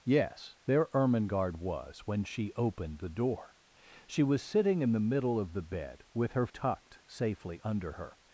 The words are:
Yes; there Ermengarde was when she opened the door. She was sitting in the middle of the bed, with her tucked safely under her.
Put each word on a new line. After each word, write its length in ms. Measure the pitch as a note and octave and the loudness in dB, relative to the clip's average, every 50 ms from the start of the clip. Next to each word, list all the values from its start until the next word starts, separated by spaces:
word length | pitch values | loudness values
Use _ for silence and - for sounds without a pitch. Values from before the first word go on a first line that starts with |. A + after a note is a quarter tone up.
| _ | _
Yes; 540 | A#2 C3+ D3 - - - - - - - _ _ | 4 4 4 2 0 -4 -14 -18 -20 -20 _ _
there 220 | - C3 D3+ D#3+ - - | 2 2 2 2 2 2
Ermengarde 640 | C#3 C3+ B2+ A#2+ A2+ G#2+ F#2+ G2+ G2 F#2+ F#2 E2+ | 4 4 6 4 4 2 2 2 0 0 0 -2
was 440 | E2 F2+ F#2 E2+ C#2 A#1+ - - - | -4 -4 -4 -4 -4 -6 -10 -16 -10
when 220 | - - G2+ G#2 G2+ | -6 -2 -2 -2 -2
she 300 | - - - G#2+ G2+ - | -2 -4 -4 -4 -4 -2
opened 440 | - A#2+ A#2 G2 - F2 D#2 D#2 D2+ | 0 0 0 0 -2 -8 -8 -6 -8
the 100 | F#2+ F2 | -8 -8
door. 480 | D#2+ G#2 A#2+ C3 A2+ - - - - _ _ _ _ - - - - - - | -4 -2 0 0 0 -4 -8 -16 -20 _ _ _ _ -20 -20 -20 -20 -20 -18
She 160 | - - - D3 | -4 2 2 4
was 180 | C3+ C#3+ C3+ | 4 4 0
sitting 400 | - - - G#3 G3+ G3 F#3+ F3 | 0 0 2 2 4 4 2 4
in 100 | C#3 A#2+ | 4 2
the 80 | A2+ A2 | 4 4
middle 400 | G#2+ A2 C3 C#3 B2+ B2 A#2+ A2 | 2 2 2 2 2 2 2 2
of 140 | G2+ E2+ D#2+ | 0 -2 -4
the 80 | G2 | -6
bed, 420 | E2 D#2+ - F2 D2 C2 B1+ - - - _ | -6 -4 -6 -6 -6 -8 -12 -16 -20 -8 _
with 200 | A2+ A#2+ A#2 - | -2 -2 0 2
her 140 | B2 B2 - | 0 0 0
tucked 460 | - - - C3 A2 - _ _ - - _ | -2 -4 -2 -2 -2 -4 _ _ -20 -20 _
safely 540 | - - - B2 A2 G2+ - - F#2 E2+ E2 | -20 -6 -4 -2 -2 -2 -4 -8 -10 -10 -6
under 300 | - A2 G#2+ G#2 F2+ D#2+ | -4 -2 -2 -2 -4 -4
her. 240 | D2 - E2 - - _ _ _ | -8 -8 -12 -12 -12 _ _ _